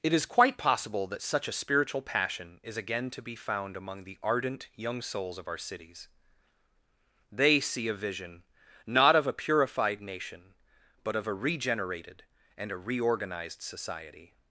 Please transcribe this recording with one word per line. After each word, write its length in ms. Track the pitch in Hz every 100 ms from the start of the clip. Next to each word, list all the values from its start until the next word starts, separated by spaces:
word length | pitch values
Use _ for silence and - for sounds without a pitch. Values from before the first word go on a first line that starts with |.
It 100 | 156
is 120 | 160
quite 320 | - - 254 269
possible 500 | 147 120 113 104 95
that 140 | 98
such 260 | - 147 -
a 40 |
spiritual 500 | - - 143 143 139
passion 580 | - 107 95 - 85 87
is 140 | 117 110
again 320 | 101 113 127
to 100 | 127
be 140 | 117
found 420 | 117 - 104 98 95
among 260 | 95 98
the 140 | 92 98
ardent 460 | 107 120 127 135 -
young 260 | - 113 123
souls 360 | - 104 92 90
of 100 | 87
our 100 | 82
cities. 500 | - 87 82 85 - _ _ _ _ _ _ _ _ _ _ _ _
They 280 | 104 143 147
see 280 | - 123 113
a 60 |
vision, 500 | 101 101 92 87 85 _ _ - -
not 300 | - 123 139
of 120 | 160 139
a 60 |
purified 680 | - - 156 135 - 107 104
nation 520 | 101 92 - 90 95 _ _ _ _ _
but 120 | 107
of 120 | 107 107
a 60 |
regenerated 920 | 98 131 165 123 113 92 87 - - - _ _ -
and 140 | 104
a 60 | 92
reorganized 840 | 92 123 117 110 95 87 82 -
society. 720 | - - - 82 80 82 82 _ _